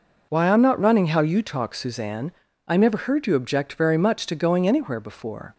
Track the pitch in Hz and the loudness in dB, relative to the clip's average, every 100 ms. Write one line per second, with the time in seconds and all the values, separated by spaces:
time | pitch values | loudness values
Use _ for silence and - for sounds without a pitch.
0 | _ _ _ 156 175 220 262 - 202 226 | _ _ _ 0 4 4 4 4 2 2
1 | 170 160 156 190 220 139 113 - 127 113 | 2 2 2 0 -2 -6 -6 -6 -8 -6
2 | 104 110 151 _ _ _ - 175 226 208 | -8 -6 -8 _ _ _ -2 2 4 2
3 | - 294 262 143 123 143 143 - 160 160 | -2 -2 0 -2 0 -4 -4 0 2 2
4 | 202 - - 156 170 180 185 285 220 113 | 0 -2 -6 -2 0 2 2 0 -2 -8
5 | 107 - 113 107 - | -8 -12 -10 -10 -14